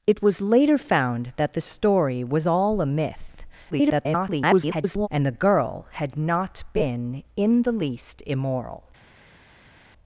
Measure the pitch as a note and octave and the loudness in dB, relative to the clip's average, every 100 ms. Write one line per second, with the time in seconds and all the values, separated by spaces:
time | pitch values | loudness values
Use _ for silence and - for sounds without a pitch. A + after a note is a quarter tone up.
0 | - G#3 G#3 F#3+ G3+ A#3 D4 C#4+ - E3 | 0 4 2 2 2 4 6 2 2 0
1 | B2+ A#2+ A#2+ - D3+ E3 - - G#3 G3 | 0 -2 -6 -4 -2 -2 -8 -2 2 4
2 | C#3+ B2 B2 D3+ E3 E3+ G3+ G#3 C#3+ D3 | 2 -2 -2 0 2 2 2 0 0 0
3 | D3+ - - - - - - C#3+ D4 D3 | -2 -6 -16 -16 -18 -20 -6 0 2 2
4 | - E3 F#3+ D#3+ D#3+ F#3 D3+ E3+ D#3+ G3+ | 0 -2 -2 0 4 4 2 -2 -4 -4
5 | G#3 D3 C#3 A#2 F#3+ F#3 A#2 F#2 - - | -2 0 -2 2 4 4 2 -6 -12 -6
6 | C#3+ C#3+ D#3 E3+ F#3+ - - - C#3+ A#2+ | -6 -4 -2 -2 -2 -10 -6 -2 -2 -2
7 | A#2+ C3 - - G#3 A#3+ A#3+ A3+ D3 A#2+ | -6 -8 -10 -2 2 4 2 0 -4 -4
8 | - - - C3+ C3+ C3 A#1+ - _ - | -10 -14 -6 -4 -2 -4 -6 -14 _ -20
9 | - - - - - - - - _ - | -20 -20 -20 -20 -20 -20 -20 -20 _ -20